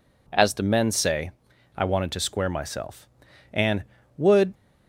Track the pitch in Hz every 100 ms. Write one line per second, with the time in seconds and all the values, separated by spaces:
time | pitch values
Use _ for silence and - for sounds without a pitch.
0 | _ _ _ - 104 - 98 113 113 -
1 | 87 78 82 - _ _ _ - 95 95
2 | 90 92 - - 92 82 71 - - -
3 | - _ - - _ - 110 101 - _
4 | _ - 165 202 190 - _ _